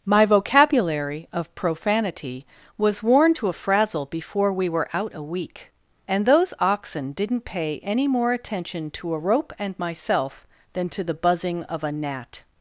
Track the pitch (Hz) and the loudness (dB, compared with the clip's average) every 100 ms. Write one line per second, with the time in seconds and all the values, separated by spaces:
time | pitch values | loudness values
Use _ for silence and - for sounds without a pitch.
0 | - 208 214 208 - 277 294 269 175 151 | 2 4 6 4 6 4 6 4 2 0
1 | 143 151 170 170 165 - 175 160 208 214 | -2 -6 -6 -8 -8 -4 -2 0 0 0
2 | 208 - 139 127 - _ - - 208 208 | 0 -4 -8 -10 -12 _ -20 -2 0 0
3 | 220 262 320 320 - - - 196 214 156 | 4 6 6 4 0 -2 0 2 2 -2
4 | 139 160 - 202 202 190 180 165 - 175 | -4 -8 -6 0 0 0 -2 -2 -2 -4
5 | 214 - 147 180 160 - - _ _ _ | -6 -8 -8 -6 -8 -12 -20 _ _ _
6 | - 196 208 302 359 - 180 202 - 160 | -4 0 4 4 4 0 0 0 -4 -6
7 | 135 143 214 247 - 190 156 151 196 226 | -6 -4 -2 -2 -4 -4 -4 -4 -4 0
8 | 277 254 240 240 - 190 170 175 156 - | 2 2 0 -2 -4 -6 -6 -6 -8 -8
9 | 170 156 170 247 - - 202 185 175 165 | -6 -2 2 0 0 -8 -8 -4 -6 -6
10 | - 180 135 - _ _ _ 185 180 - | -2 0 0 -8 _ _ _ -6 -4 -4
11 | 170 156 175 175 180 170 - 160 147 151 | -4 0 0 2 -2 -4 -6 -6 -4 -4
12 | 147 135 117 - _ _ | -6 -6 -10 -14 _ _